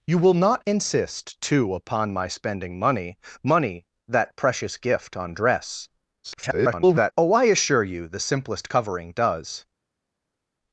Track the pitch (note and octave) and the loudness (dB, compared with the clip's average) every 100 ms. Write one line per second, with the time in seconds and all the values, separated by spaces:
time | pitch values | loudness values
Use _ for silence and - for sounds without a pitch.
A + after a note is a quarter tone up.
0 | - E3+ F#3 F3 G3 B3+ - G#3 - C#3 | 0 4 6 6 4 2 0 -2 0 -2
1 | F2 - - - - D3 G#2+ F#2 - A2+ | -2 -8 -14 -12 0 2 2 -2 -4 -2
2 | G#2+ F#2+ F2+ - A2+ G2 F2+ F2+ A#2+ A#2+ | -2 -2 -6 -6 -6 -6 -8 -2 0 0
3 | F2 - - - B2+ E3 B2 F2 _ _ | -6 -14 -20 -8 0 0 0 -6 _ _
4 | - A#2+ G#2 - C3+ - G#2+ - A#2+ - | -2 0 0 0 0 0 -8 -6 -2 -2
5 | - F#2+ F2+ E2+ A#2 A2 - - - _ | -2 -10 -10 0 0 0 -4 -14 -16 _
6 | _ _ - - - - - - F#3 D#3 | _ _ -20 -10 -4 0 0 4 4 4
7 | G#2 - E3 A#3 A#3 F#3 - C3 G2 F2 | 2 2 2 4 4 2 2 2 0 -6
8 | E2 F#2+ - C#3 C3 G2+ - C3 G#2 F2+ | -8 -8 -4 -4 -4 -8 -2 -2 0 -6
9 | E2+ F2 A#2 E2 D2+ - _ _ _ _ | -6 -2 0 0 -8 -16 _ _ _ _
10 | _ _ _ _ _ _ _ | _ _ _ _ _ _ _